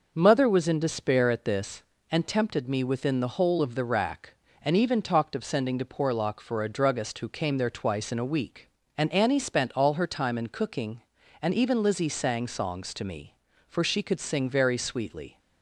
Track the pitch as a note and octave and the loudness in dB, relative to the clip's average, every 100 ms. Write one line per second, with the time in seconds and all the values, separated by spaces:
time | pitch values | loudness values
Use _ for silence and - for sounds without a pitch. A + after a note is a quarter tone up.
0 | _ D#3+ F#3 A#3+ C4 F#3 D#3+ D#3+ D#3 - | _ 4 6 8 6 4 2 0 0 -2
1 | - C3 B2 A#2 - G2 G2+ - _ _ | 2 4 4 2 0 -2 -4 -14 _ _
2 | _ E3 D#3+ A3 A3 D3+ B2 C3+ B2+ C3 | _ -2 0 -2 0 -2 -2 -2 0 0
3 | C#3+ C3 B2 - F3 F3 C#3 A#2+ A#2+ A2+ | 0 0 -2 0 2 2 0 -2 0 0
4 | F2 E2 - _ _ _ D3 F3+ A#3+ A#3+ | 0 -6 -16 _ _ _ 2 4 4 0
5 | - E3 D3 C3 - D3 C3 B2+ B2+ - | 2 2 2 -6 -4 -2 0 -2 -6 -2
6 | C#3 A2+ G#2+ G#2 - A2+ G#2+ G#2+ C3+ A#2+ | 0 0 -2 -4 -6 -4 -4 0 0 0
7 | G#2+ - A2+ - D#3 C#3 A#2+ - A#2 G#2 | -6 -8 -10 -4 -2 0 -2 -2 -2 -2
8 | - A#2 B2+ D#3 A2 - - _ _ - | -4 -4 -2 -2 -4 -10 -20 _ _ -2
9 | D#3 F#3 A3+ C#4+ - D#3 B2+ - C#3 D3+ | 0 2 2 2 0 0 0 2 2 2
10 | F3 - C3 A#2+ A#2 - A3 - A2 A#2+ | -4 -2 -2 -2 -6 -4 -4 -4 -6 -10
11 | _ _ _ - E3+ F#3+ B3 A#3+ G#3 F3+ | _ _ _ -6 -2 0 0 2 2 0
12 | D#3+ - C3+ A#2 A#2+ - G2 F2+ - - | -2 -2 -2 -2 -4 -4 -4 -4 -10 -8
13 | G2+ D#2+ D2 _ _ _ _ - E3 G#3 | -6 -8 -14 _ _ _ _ -4 -2 -2
14 | - F3+ - D3 C3 C3+ B2+ B2 - B2 | -2 -6 -2 -2 0 2 2 0 -4 -6
15 | G#2+ D#2+ C#2+ _ _ _ | -6 -8 -14 _ _ _